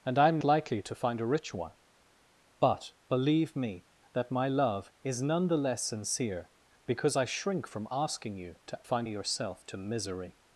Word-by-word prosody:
"And 130 +1 0
I 145 +1 +10
am 160 -1 +4
likely 145 -6 +4
to - - -7
find 120 -2 -1
a 115 - -1
rich 155 +5 0
one. - - -7 0.9
But, - - +3 0.2
believe 150 +5 +3
me, 105 -10 -4 0.3
that 125 0 -1
my 130 +1 +2
love 135 -8 +1
is 130 -2 -2
none 165 +6 +3
the 165 -2 +4
less 135 -4 +1
sincere 105 - -1 0.4
because 140 +3 +2
I 135 - +5
shrink 185 - -2
from 105 0 -8
asking 125 -6 -2
you 90 -3 -12
to - - -9
find 120 -2 -1
yourself 105 -3 -3
to - - -9
misery." 95 -3 -5
125 Hz, 175 wpm, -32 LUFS, 105-145 Hz, 0.9 s, I